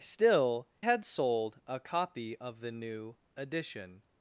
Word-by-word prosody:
(Still, 125 - +5
had 240 -1 +3
sold 115 -3 +1
a 130 +1 -5
copy 170 -10 -3
of 120 -2 -11
the 120 0 -6
new 115 0 -9 0.2
edition.) 125 - -7
120 Hz, 130 wpm, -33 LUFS, 115-160 Hz, 0.2 s, Still